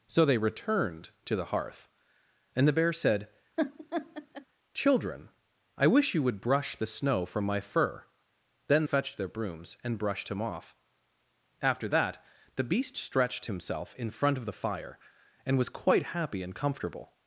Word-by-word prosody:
So 165 - +5
they 140 -5 +5
returned 110 - -1
to - - 0
the - - -2
hearth, - - -4 0.7
and 130 +3 +6
the 150 - +6
bear 165 +2 +3
said, 105 -10 +2 1.4
"Children, 275 -3 +2 0.5
I - - +6
wish 285 -1 +6
you 160 -5 +2
would 120 -6 0
brush 140 +5 +1
the 110 - -2
snow 110 -3 +1
from 100 +3 -3
my 100 0 0
fur." 100 0 0 0.6
Then 150 +2 +5
fetched 140 -2 0
their 95 -2 -3
brooms 90 -7 -6
and 120 -3 -3
brushed 100 -2 -2
him 100 0 -4
off. 115 0 -6 0.9
After - - +1
that - - +1 0.3
the 130 - 0
beast 260 - -1
stretched 125 -1 +1
himself 95 -6 -4
in 115 -3 -4
front 145 +4 +2
of 120 - -7
the 105 - -7
fire - - -5 0.5
and 135 0 +3
was 125 - +2
quite 185 -1 +2
happy 130 - -2
and 90 +1 -8
comfortable. 140 - -4
125 Hz, 160 wpm, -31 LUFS, 100-145 Hz, 1.4 s, and